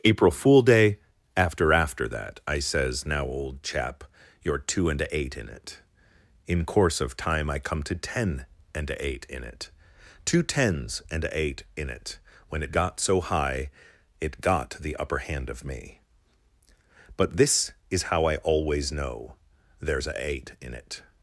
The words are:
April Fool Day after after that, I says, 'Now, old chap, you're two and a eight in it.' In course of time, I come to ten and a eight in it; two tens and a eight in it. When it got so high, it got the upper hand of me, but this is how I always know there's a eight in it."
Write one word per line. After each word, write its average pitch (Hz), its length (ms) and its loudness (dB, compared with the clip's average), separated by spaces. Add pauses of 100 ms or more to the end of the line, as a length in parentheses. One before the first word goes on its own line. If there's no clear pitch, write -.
April 107 280 6
Fool 139 320 8
Day 110 340 6 (400)
after 82 340 4
after 80 360 2
that, 55 400 -10
I 73 120 -2
says, 65 460 -2
'Now, 73 200 -2
old 67 360 -6
chap, 62 420 -6 (380)
you're 76 160 0
two 85 320 0
and 71 100 0
a 76 160 -2
eight 69 220 -4
in 55 100 -10
it.' - 320 -16 (680)
In 87 180 2
course 90 360 4
of 64 160 -4
time, 78 320 -2
I 71 100 -2
come 73 240 -4
to 90 120 -4
ten 85 520 -4 (260)
and 76 160 -6
a - 160 -6
eight 67 240 -8
in 65 140 -10
it; - 260 -16 (560)
two 170 160 4
tens 87 680 0
and 80 120 -2
a - 140 -4
eight 76 280 -2 (120)
in 69 140 -6
it. - 260 -14 (320)
When 78 140 -4
it 73 100 -8
got 87 300 -2
so 95 180 2
high, 69 520 -2 (500)
it 78 200 -6
got 82 380 0
the 78 160 -6
upper 73 220 -4
hand 65 320 -6
of - 160 -12
me, - 360 -12 (1160)
but 85 180 2
this - 380 2 (180)
is 90 120 -2
how 82 220 0
I 78 120 2
always 76 560 -2
know 62 420 -8 (460)
there's 76 260 -2
a 71 220 -6
eight 65 320 -8
in 62 120 -12
it." - 300 -14 (200)